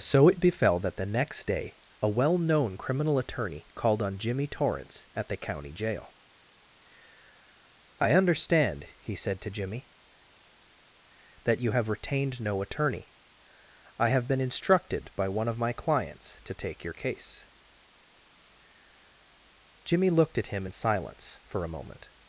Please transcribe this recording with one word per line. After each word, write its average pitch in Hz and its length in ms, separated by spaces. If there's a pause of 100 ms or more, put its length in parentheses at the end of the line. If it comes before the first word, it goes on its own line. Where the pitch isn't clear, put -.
So - 260
it 190 120
befell 110 400
that 95 180
the 98 80
next 113 400
day 90 320 (240)
a 107 80
well 139 300
known 151 360
criminal 139 440
attorney 95 560
called 110 260
on 98 160
Jimmy 120 300
Torrance 92 580 (100)
at 107 140
the 98 80
county 71 340
jail. 104 440 (1800)
"I 104 140
understand," 156 720 (120)
he 107 160
said 95 260
to 104 100
Jimmy, 101 400 (1500)
"that 117 160
you 120 120
have 110 180
retained 135 500
no 104 220
attorney. 123 500 (880)
I 113 100
have 123 180
been 131 140
instructed 131 720
by 98 140
one 110 220
of 113 80
my 117 160
clients - 720
to - 80
take - 320
your 85 80
case." - 540 (2250)
Jimmy 180 260
looked 160 280
at - 160
him 95 120
in 92 80
silence - 720
for 92 200
a 82 120
moment. 62 360 (180)